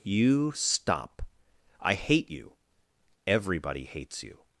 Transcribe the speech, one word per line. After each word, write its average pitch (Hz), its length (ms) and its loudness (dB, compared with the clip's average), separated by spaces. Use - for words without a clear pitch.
"You 131 500 4
stop! - 680 -2
I 95 140 2
hate 151 360 2
you! 65 240 -14
Everybody 82 600 0
hates - 380 -12
you! 50 180 -20